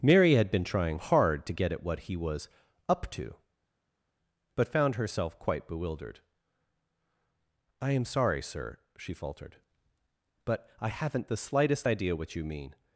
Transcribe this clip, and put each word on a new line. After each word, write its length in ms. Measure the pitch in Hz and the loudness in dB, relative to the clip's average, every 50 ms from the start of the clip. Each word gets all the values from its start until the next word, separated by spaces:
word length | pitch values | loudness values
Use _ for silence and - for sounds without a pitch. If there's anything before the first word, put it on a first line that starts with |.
| - | 8
Mary 300 | 135 170 190 185 170 147 | 8 8 8 8 8 8
had 160 | 117 107 95 | 6 6 4
been 140 | - 95 87 | 2 0 0
trying 340 | - - 98 87 82 78 | 0 0 0 2 2 0
hard 480 | 82 - - 175 156 113 82 76 73 - | -4 0 2 4 6 6 4 2 0 -4
to 80 | - | -8
get 220 | 85 85 92 85 82 | -2 -2 0 0 0
at 100 | - - | -2 -4
what 180 | 85 82 73 | -6 -6 -6
he 140 | - - 92 | -6 -8 -6
was 320 | 85 82 80 76 73 - - _ _ _ _ _ _ _ | -4 -2 -2 -4 -4 -6 -12 _ _ _ _ _ _ _
"up 240 | - 185 - - - | -2 -2 -2 -2 -12
to," 240 | - - 64 55 - _ _ _ _ _ _ _ _ _ _ _ _ _ _ _ _ _ _ _ _ _ _ _ _ | -10 -10 -10 -10 -12 _ _ _ _ _ _ _ _ _ _ _ _ _ _ _ _ _ _ _ _ _ _ _ _
but 140 | - 120 | -2 -2
found 280 | - - 156 147 139 123 | 0 2 2 2 2 2
herself 440 | 110 113 101 - - 87 80 - _ | 0 -4 -4 -2 -4 -4 -4 -6 _
quite 260 | - - 82 73 - | -2 -2 -2 -2 -4
bewildered. 540 | - 85 80 87 85 80 69 65 53 52 - _ _ _ _ _ _ _ _ _ _ _ _ _ _ _ _ _ _ _ _ _ _ _ _ _ _ _ _ _ _ _ _ | -8 -6 -4 -4 -4 -6 -6 -10 -14 -14 -16 _ _ _ _ _ _ _ _ _ _ _ _ _ _ _ _ _ _ _ _ _ _ _ _ _ _ _ _ _ _ _ _
"I 120 | 135 135 | -2 0
am 120 | 139 131 123 | 0 0 -2
sorry, 380 | - - 139 127 104 80 69 | -2 0 0 2 2 0 -2
sir," 380 | 67 - - 82 62 57 58 _ _ _ _ | -4 -8 -10 -8 -8 -10 -12 _ _ _ _
she 160 | - - - 85 | -14 -10 -10 -10
faltered, 480 | - 82 73 69 - 69 - - - _ _ _ _ _ _ _ _ _ _ _ _ _ _ _ _ _ | -8 -8 -10 -10 -10 -16 -18 -18 -20 _ _ _ _ _ _ _ _ _ _ _ _ _ _ _ _ _
"but 260 | - 113 - - _ _ | -4 -4 -4 -6 _ _
I 120 | - 113 | -6 -6
haven't 400 | 110 107 - 160 143 - 127 - | -6 -4 -4 -6 -2 -2 -4 -2
the 100 | - 117 | -2 -6
slightest 500 | - - - - 139 147 143 143 - - | -6 -6 -2 0 2 2 2 0 0 0
idea 300 | 127 113 98 98 90 85 | -2 0 0 0 -2 -2
what 180 | 78 80 - - | -2 -4 -8 -6
you 120 | 85 78 | -6 -6
mean." 300 | 78 78 73 69 67 - _ _ _ _ | -6 -6 -8 -10 -14 -18 _ _ _ _